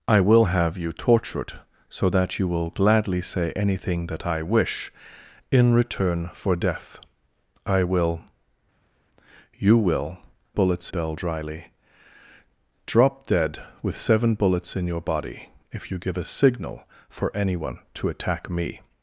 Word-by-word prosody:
I 105 -2 +6
will 110 +4 +7
have 90 -1 0
you 85 -1 -3
tortured 115 +8 +1 0.3
so 95 - 0
that 95 0 0
you 95 - +1
will 85 -1 -2
gladly 105 -2 +2
say 90 -2 -1
anything 95 -4 -1
that 80 - -7
I 80 -2 -1
wish, 110 +8 0 0.6
in 120 -2 +6
return 95 -8 +1
for 95 -2 -1
death. 85 - -4 0.7
I 95 -1 +2
will" 85 -2 0 1.4
"You 110 +4 +6
will," 95 -7 -1 0.3
bullets 90 -2 0
Bell 80 -3 -3
dryly, 80 -1 -6 1.2
"drop 135 +3 +3
dead 80 -3 0 0.2
with - - -3
seven 115 +1 +3
bullets 90 -4 0
in 90 -2 -2
your 85 -1 -4
body - - -5 0.2
if - - -10
you 95 - -4
give 90 0 -5
a 90 - -3
signal 130 -3 +1 0.2
for - - -4
anyone 95 -5 -2 0.2
to - - -2
attack - - -4
me." 85 -1 -4
90 Hz, 140 wpm, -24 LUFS, 85-105 Hz, 1.4 s, will